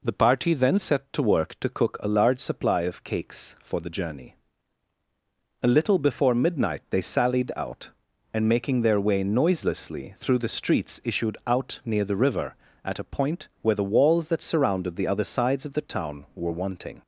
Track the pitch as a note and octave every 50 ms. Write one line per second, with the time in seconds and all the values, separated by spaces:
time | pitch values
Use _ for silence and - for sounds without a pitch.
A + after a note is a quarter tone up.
0 | - A#2 G#2 - A#2+ A#2 C3 C3 - E3 E3 C3+ B2+ B2+ E3+ G3 - - D3+ C3+
1 | _ _ - - C3+ G#2+ F#2+ E2 D#2+ - - _ - B2+ _ - B2 A2 - -
2 | - G#2 G#2 G#2 G#2 B2 C3 B2+ - - - _ - A2+ F#2+ F2 E2+ F2+ - -
3 | _ - A2 F2 - _ - - - - - _ _ - - F2 - D#2+ E2 G2
4 | F2+ E2 D2+ C2+ B1+ A#1+ _ _ _ _ _ _ _ _ _ _ _ _ _ _
5 | _ _ _ _ _ _ _ _ _ _ _ _ - B2 B2 D3+ D#3+ - G3+ E3+
6 | C3+ C#3+ - - D3 C3 A#2+ A#2+ C3+ F3 F3 D3+ A2 E2+ D2+ D2 _ _ - F#2+
7 | - - - C3+ B2 B2+ B2 B2+ B2 B2 - - C#2+ A#1+ A#1 _ - - _ _
8 | _ _ _ _ _ _ - A2+ A2 A2 A#2 A#2+ - - C3 B2 A2+ A2+ G#2+ G#2
9 | G2+ G#2 G2+ G2 F#2+ G2 G#2+ A#2+ C#3+ F3 F#3 - - F2+ D#2 - - - D#2+ D2
10 | C2 F2 G2+ - - - B2+ A#2+ A#2 G#2+ - - - - E3 A#2+ - - - -
11 | _ B2 - - A#2 A2 G#2 - _ A#2 A#2+ C3 C3+ - - - _ A2+ A2 G#2
12 | G2+ G2 G2+ F#2+ A#2+ C#3 G#2+ F2 D2 - - _ _ _ _ _ _ - F#2+ -
13 | - _ - - C3+ C#3+ E3+ - - _ _ _ - A2 G#2+ G#2 G2+ G2 G2+ B2
14 | C#3 D#3 E3 E3+ D#3+ - E3+ - - - - D#3 C#3 A2 F#2+ F#2+ F2 F2+ E2+ F#2+
15 | F#2+ D#2+ G2 G2+ G2 - - - A#2+ B2+ C#3 C3 - C#3+ C3+ D#3 - - - G#2+
16 | E2 D#2 D2 C#2+ C#2+ _ _ F2+ E2+ E2+ E2 E2+ F#2 G2 F#2+ - - D2 A1+ -
17 | _